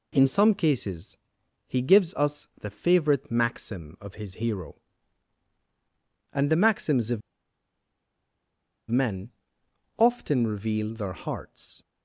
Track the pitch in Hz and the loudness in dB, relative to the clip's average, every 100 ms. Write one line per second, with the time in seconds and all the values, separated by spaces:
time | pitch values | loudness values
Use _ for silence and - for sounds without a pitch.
0 | _ 139 131 - 220 196 160 131 101 85 | _ 2 4 4 2 4 2 2 -2 -6
1 | 98 - _ _ _ _ _ 127 131 196 | -10 -16 _ _ _ _ _ -4 4 4
2 | 165 - 147 - - _ 104 - 170 180 | 4 -2 -2 -2 -10 _ -10 -4 2 2
3 | 147 139 - 120 117 - - 95 76 80 | 4 0 0 0 0 -2 -6 -6 -10 -10
4 | 101 - 101 - 117 101 78 - _ _ | -12 -8 -10 -4 -2 -2 -8 -14 _ _
5 | _ _ _ _ _ _ _ _ _ _ | _ _ _ _ _ _ _ _ _ _
6 | _ _ _ 135 143 160 220 214 - 135 | _ _ _ -2 0 4 2 2 0 0
7 | 107 117 - _ _ _ _ _ _ _ | 0 -4 -6 _ _ _ _ _ _ _
8 | _ _ _ _ _ _ _ _ - 123 | _ _ _ _ _ _ _ _ -2 0
9 | 127 95 101 _ _ _ _ _ _ - | 0 -2 -10 _ _ _ _ _ _ 2
10 | 233 240 - 131 113 104 110 107 107 110 | 2 2 -2 0 0 0 -2 0 -2 -4
11 | 98 87 - 101 - - - - _ _ | -6 -4 -6 -6 -8 -10 -10 -10 _ _